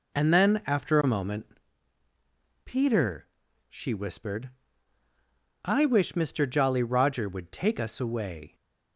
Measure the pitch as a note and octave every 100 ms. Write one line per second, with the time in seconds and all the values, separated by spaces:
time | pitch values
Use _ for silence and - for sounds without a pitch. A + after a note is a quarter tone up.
0 | _ - D3+ F3 G3 G#3+ - C#3+ - D3+
1 | C#3 G#2+ F#2+ G#2 - _ _ _ _ _
2 | _ _ _ _ _ _ - C4 C#4 G#3+
3 | A2+ D2+ _ _ _ _ _ - - G2+
4 | G2 - G#2+ G#2 B2+ _ _ _ _ _
5 | _ _ _ _ _ _ - A#3+ D4+ A#3
6 | F3 E3+ D#3+ - C#3 C#3+ C3+ C3 A#2 B2
7 | C3+ B2+ G#2 F#2 F2 - G3+ A3+ A2 -
8 | A#2+ A#2 G2+ D#2+ D2 _ _ _ _